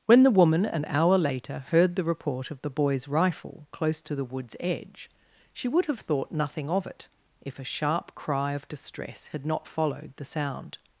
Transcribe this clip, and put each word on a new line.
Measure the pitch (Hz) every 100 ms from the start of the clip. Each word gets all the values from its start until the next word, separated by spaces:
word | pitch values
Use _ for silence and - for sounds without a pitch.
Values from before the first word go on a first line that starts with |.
When | - 247
the | 262
woman, | 190 165 160
an | 202 151
hour | - 147 170 190
later, | 151 131 - 139 131
heard | 165 180
the | 180
report | 165 165 - 131 127
of | 135
the | 156
boy's | 135 143 135 139
rifle | 147 185 - - - 147
close | - 156 156
to | -
the | 139
wood's | 127 131 120 -
edge, | 180 147 - - - _ _ _ _
she | - 247
would | 302
have | 370 247
thought | - 143 -
nothing | 156 147 - 143
of | 190 -
it | - - _ _ _
if | 139 -
a |
sharp | 131 - 147 165 -
cry | - - 139 139
of | 143 -
distress | 147 - - - - -
had | 147
not | 143 156 -
followed | - 156 135 143 -
the |
sound. | 139 156 143 135 147 - _ _